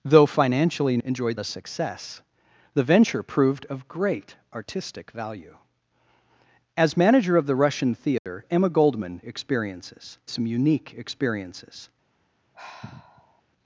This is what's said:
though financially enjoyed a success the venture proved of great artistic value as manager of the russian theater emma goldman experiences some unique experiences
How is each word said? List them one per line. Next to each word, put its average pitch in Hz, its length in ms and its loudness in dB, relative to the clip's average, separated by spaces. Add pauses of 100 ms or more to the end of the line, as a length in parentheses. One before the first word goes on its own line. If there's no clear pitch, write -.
though 147 220 8
financially 139 800 0
enjoyed 123 360 -4
a 107 60 -8
success - 760 -10 (520)
the 139 100 2
venture 208 380 4
proved 139 460 0
of 135 200 -10
great 180 480 -6 (200)
artistic - 560 -12
value 107 440 -12 (1200)
as 165 220 2
manager 185 400 4
of 147 80 2
the 139 100 0
russian 135 380 2
theater 110 560 -6
emma 180 200 2
goldman 113 560 0
experiences 110 1040 -8
some 120 160 -4
unique 127 520 0
experiences 110 960 -8 (1700)